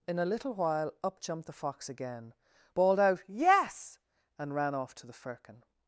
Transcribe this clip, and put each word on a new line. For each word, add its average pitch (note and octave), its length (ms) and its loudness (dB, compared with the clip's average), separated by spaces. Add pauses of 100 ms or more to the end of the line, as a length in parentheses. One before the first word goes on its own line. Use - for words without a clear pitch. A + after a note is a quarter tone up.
In F3 100 -2
a F3 80 0
little A#3 300 -2
while D#3 380 -2 (100)
up F#3+ 160 -6
jumped E3 280 -8
the - 60 -14
Fox - 380 -8
again, A#2+ 440 -10 (400)
bawled F#3+ 240 6
out F#3+ 300 4
"yes", D#4 720 2 (400)
and C#3+ 120 -6
ran C#3+ 220 0
off C3 220 -4
to - 100 -18
the A#2+ 60 -16
firkin. A#2 500 -14 (260)